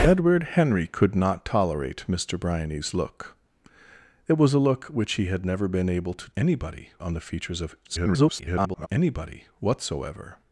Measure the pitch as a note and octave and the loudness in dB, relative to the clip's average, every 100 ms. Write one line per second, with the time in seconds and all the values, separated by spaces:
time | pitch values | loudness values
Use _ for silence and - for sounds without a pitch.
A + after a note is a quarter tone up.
0 | D3 F#3 E3+ F3 D#3 F3 D#3 G2 E2 - | 6 6 4 2 2 2 4 2 0 2
1 | G2 G2 F#2 F2+ - G#2+ F2+ D2+ C2+ - | 4 4 2 0 -2 0 2 0 -4 -6
2 | - F2+ - F2 F2 E2+ D#2 D2+ D2+ F#2 | -4 -4 -2 -4 -2 -2 -2 -6 -4 -4
3 | D2+ _ - _ _ _ _ _ - - | -4 _ -18 _ _ _ _ _ -20 -20
4 | _ _ - D#3+ C#3+ C#3 C#3 B2+ - C#3+ | _ _ -2 4 6 6 2 0 -4 -4
5 | G#2 - F#2 F#2+ F2+ F#2 G2 F#2 F#2 F2+ | -2 -2 -2 -2 -2 -2 0 0 0 0
6 | F2 F2 - - D#3+ D3 D#2+ D#2+ - _ | -4 -8 -8 -2 0 0 -4 -12 -18 _
7 | F2 E2 - E2 - E2 E2 - _ E2+ | -6 -6 -6 -8 -6 -8 -8 -10 _ -2
8 | F2+ G2 D3+ - D#2 F2+ F#2+ F#2 - A2 | 2 4 4 2 -4 -2 -2 -4 -4 0
9 | F3 - D#2+ - - _ G2+ A#2+ - C#2 | 0 -2 -10 -14 -20 _ -2 -2 -4 -6
10 | C2+ D2+ - - _ | -6 -10 -16 -20 _